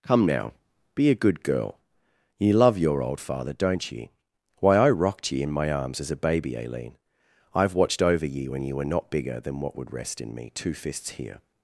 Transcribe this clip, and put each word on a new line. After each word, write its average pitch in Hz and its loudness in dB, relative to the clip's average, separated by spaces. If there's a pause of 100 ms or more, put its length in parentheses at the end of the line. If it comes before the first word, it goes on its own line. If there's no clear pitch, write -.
Come 120 4
now, 58 0 (420)
be 143 4
a 131 4
good 101 2
girl. 60 -2 (600)
Ye 101 4
love 113 6
your 76 2
old 65 -4
father, 65 -6
don't 92 -2
ye? 58 -12 (480)
Why, 98 6
I 123 6
rocked 95 0
ye 67 -2
in 73 -2
my 76 0
arms 65 -4
as 71 -6
a 76 -2
baby, 73 -2
Aileen. 60 -10 (560)
I've 92 2
watched 90 2
over 87 2
ye 67 -6
when 67 -6
ye 67 -4
were 69 -4
not 80 -2
bigger 62 -4
than 69 -8
what 71 -6
would 65 -10
rest 62 -10
in 57 -10
me 58 -12
two 85 -4
fists - -10
here. 53 -14 (240)